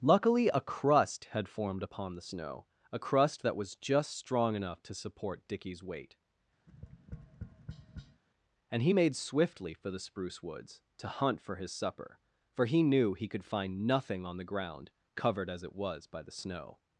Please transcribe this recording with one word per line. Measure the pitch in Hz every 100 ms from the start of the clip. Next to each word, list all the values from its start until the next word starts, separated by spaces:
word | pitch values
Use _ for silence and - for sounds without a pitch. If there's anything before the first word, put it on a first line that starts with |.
Luckily | 127 196 226 240 233
a | -
crust | - - 139 147 101 -
had | - 110 98
formed | - 104 95
upon | 92 - 95 87
the |
snow | - 90 76 64 - _ _
a | 120
crust | - 135 147 -
that | 120 -
was | 98 -
just | - 139 147 -
strong | - 127 117 107
enough | 95 82
to | -
support | - 104 - 101 87 -
Dickie's | 101 95 87
weight. | 92 80 67 _ _ _ _ _ - - - - - - - - - - - - - - - _ _ _ _ _ _
And | 117
he | 135
made | 196 165
swiftly | 127 - 139 170 - 87
for | 80 101
the | 92
spruce | - - 90 -
woods, | 85 71 58 - _ -
to | 104
hunt | - 135 104
for | - 92
his | 95
supper, | - 98 - - - _ _ _
for | - 117
he | 160
knew | 156 135 110
he | 92 107
could | 104
find | - 104 95 95 113
nothing | 131 - 95 90
on | 90
the |
ground, | 87 98 90 73 69 _ _
covered | - 120 98 90
as | 90
it | 87 92
was | 98 76 -
by | 82
the | 73
snow. | - 95 90 73 - _